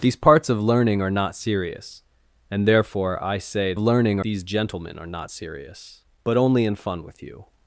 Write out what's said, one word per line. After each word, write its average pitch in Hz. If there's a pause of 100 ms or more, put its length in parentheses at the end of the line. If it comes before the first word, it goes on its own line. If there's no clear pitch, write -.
These 123
parts 156
of 113
learning 110
are 95
not 98
serious, 95 (480)
and 101
therefore 104
I 98
say 95
learning 110
these 98
gentlemen 92
are 85
not 85
serious, - (200)
but 117
only 127
in 104
fun 90
with 80
you. - (200)